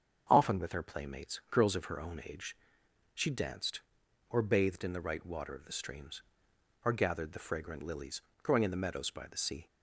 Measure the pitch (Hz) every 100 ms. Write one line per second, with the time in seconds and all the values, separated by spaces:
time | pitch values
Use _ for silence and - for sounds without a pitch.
0 | _ _ - 139 - 98 85 87 - -
1 | 73 67 - - _ - 107 90 - 78
2 | 82 85 - 82 - - _ _ _ _
3 | _ - 160 131 76 - - - _ _
4 | _ _ _ 120 107 101 95 90 95 90
5 | 85 80 87 82 71 69 - - - 69
6 | 69 - _ _ _ _ _ _ 120 113
7 | 92 85 78 - - 80 80 76 78 73
8 | 69 - _ _ - 127 104 92 92 71
9 | 69 - 67 - - - - _